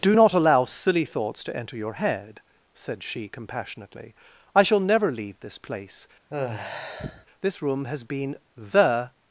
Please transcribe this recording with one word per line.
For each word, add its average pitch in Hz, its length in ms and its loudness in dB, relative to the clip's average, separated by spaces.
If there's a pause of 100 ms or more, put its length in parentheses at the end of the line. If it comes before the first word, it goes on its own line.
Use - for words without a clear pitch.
"Do 202 140 6
not 220 200 8
allow 156 320 6
silly 170 400 0
thoughts 113 380 -6
to - 140 -6
enter 120 180 -10
your 110 200 -6
head," 110 460 -4 (320)
said 107 300 -10
she 113 240 -8
compassionately, 113 880 -12 (400)
"I 202 80 8
shall 202 160 4
never 196 320 2
leave 107 300 -8
this - 180 -14
place. 101 480 -12 (1300)
This 190 220 -4
room 139 240 -2
has 127 180 -8
been 139 320 -6 (220)
the 123 540 2 (200)